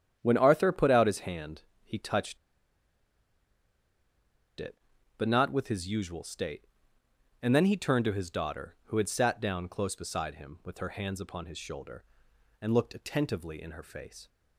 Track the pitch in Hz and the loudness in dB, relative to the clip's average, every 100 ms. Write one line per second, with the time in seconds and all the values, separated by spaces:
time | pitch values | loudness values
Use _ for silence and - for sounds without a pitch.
0 | _ _ 117 120 131 156 190 - 143 123 | _ _ 2 8 8 8 4 4 6 8
1 | 107 95 - 85 76 78 _ _ _ 110 | 6 2 -6 -8 -10 -14 _ _ _ -10
2 | - 104 - - _ _ _ _ _ _ | 0 -2 -2 -16 _ _ _ _ _ _
3 | _ _ _ _ _ _ _ _ _ _ | _ _ _ _ _ _ _ _ _ _
4 | _ _ _ _ _ - - - _ _ | _ _ _ _ _ -12 -12 -12 _ _
5 | _ - 113 120 139 135 - 104 87 107 | _ -4 2 2 2 0 -2 -6 -2 -4
6 | 90 82 - - 87 73 _ _ _ _ | -4 -8 -12 -8 -6 -8 _ _ _ _
7 | _ _ _ _ 123 135 190 208 - 127 | _ _ _ _ 2 4 4 2 2 2
8 | 113 98 90 92 78 71 71 _ - 110 | 2 -2 -4 -4 -4 -6 -12 _ -2 0
9 | 101 - 120 - 107 90 90 - 98 - | 0 2 2 2 -2 -2 -4 -4 -4 -4
10 | 85 87 80 76 71 78 90 - 92 - | -6 -4 -6 -8 -16 -14 -14 -8 -8 -6
11 | 98 95 92 104 85 80 - 71 67 60 | -6 -6 -8 -10 -10 -12 -10 -10 -10 -16
12 | _ _ _ _ _ _ 110 117 - - | _ _ _ _ _ _ 2 2 2 -12
13 | - 147 147 92 82 78 80 80 - - | -4 -2 0 -2 -6 -10 -12 -14 -12 -14
14 | - - - _ _ | -14 -18 -20 _ _